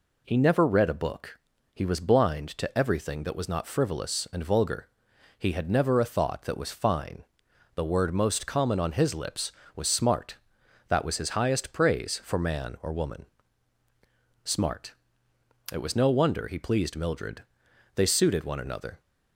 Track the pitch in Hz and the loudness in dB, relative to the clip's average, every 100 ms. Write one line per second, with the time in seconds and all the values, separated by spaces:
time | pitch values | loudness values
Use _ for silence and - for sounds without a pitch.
0 | _ _ - 123 147 175 160 98 98 76 | _ _ 0 4 4 6 4 4 4 2
1 | 80 - - - _ _ _ - 95 85 | -4 -6 -14 -20 _ _ _ -6 -2 0
2 | 85 123 104 76 76 - - 120 135 80 | 4 6 6 0 -8 -6 -4 0 0 0
3 | - 76 78 - 90 82 - - 123 78 | -2 -6 -6 -6 -4 -4 -2 -2 0 -2
4 | - - - 87 80 107 101 - - _ | -4 -6 -6 -8 2 2 2 -2 -10 _
5 | _ _ _ _ 98 85 82 120 135 123 | _ _ _ _ -2 -2 0 2 4 2
6 | 117 - 71 - - - - - 113 80 | 2 0 0 -2 -6 -6 -8 -2 0 0
7 | 50 50 - _ _ _ _ - 80 90 | -4 -14 -20 _ _ _ _ -6 0 2
8 | 90 92 107 - - 139 131 101 85 80 | 2 2 0 0 -2 0 0 0 0 2
9 | 120 80 67 - - _ - - 76 - | 0 0 -8 -8 -10 _ -18 -8 -2 2
10 | 120 80 - - _ _ _ _ _ 87 | 2 0 -4 -20 _ _ _ _ _ 0
11 | 78 - 82 107 127 131 - - 160 76 | 0 -4 -4 0 0 0 -4 0 2 2
12 | - - - 92 85 73 62 64 76 80 | -4 -8 -4 0 0 -2 -4 -8 -6 -4
13 | 73 - - _ _ _ _ _ _ _ | -4 -6 -16 _ _ _ _ _ _ _
14 | _ _ _ _ - - 85 60 - _ | _ _ _ _ -4 0 0 -2 -12 _
15 | _ _ _ _ _ _ - - 71 113 | _ _ _ _ _ _ -8 -6 -2 2
16 | 135 131 160 95 - 90 - 113 82 78 | 4 4 2 0 -6 -8 0 0 0 -2
17 | 85 78 50 - - _ _ _ _ - | -4 -4 -8 -10 -20 _ _ _ _ 0
18 | 95 - 185 82 73 71 65 55 58 - | 2 4 4 2 -2 -6 -6 -8 -10 -14
19 | _ _ _ | _ _ _